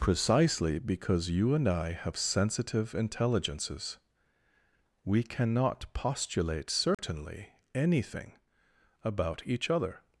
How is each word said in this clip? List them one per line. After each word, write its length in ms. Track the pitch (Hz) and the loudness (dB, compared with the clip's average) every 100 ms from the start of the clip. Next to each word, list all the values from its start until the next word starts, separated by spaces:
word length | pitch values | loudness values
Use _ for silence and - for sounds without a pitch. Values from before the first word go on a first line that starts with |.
Precisely 760 | - 87 - 120 165 - 82 78 | 2 2 4 4 4 2 0 0
because 500 | - 90 - 90 85 | 0 -2 2 2 2
you 240 | 87 113 | 2 2
and 160 | 151 123 | 4 2
I 220 | 87 82 | 2 -2
have 260 | 85 - - | -4 -6 -4
sensitive 800 | - 98 104 - 117 113 110 | 0 2 2 0 -2 -2 -2
intelligences, 1040 | - 110 - 117 113 - 76 - 76 - - _ _ _ _ _ _ _ _ _ _ | -2 -4 0 2 2 -2 -6 -8 -8 -10 -12 _ _ _ _ _ _ _ _ _ _
we 160 | - 107 | 0 0
cannot 720 | 120 - 117 117 131 - - | 0 0 2 2 2 -2 -10
postulate 800 | - 123 139 - - 82 80 - | -4 -4 -2 -2 0 0 -2 -2
certainly 800 | - - 185 - 80 78 82 101 _ _ | -2 0 0 -2 -8 -8 -14 -16 _ _
anything 640 | 123 165 165 98 - - - _ _ _ _ _ _ | 0 2 2 0 -8 -12 -20 _ _ _ _ _ _
about 400 | 113 101 85 80 | -4 -2 -2 -2
each 240 | - 123 - | -4 -4 0
other. 320 | 170 87 - _ _ | 0 -2 -6 _ _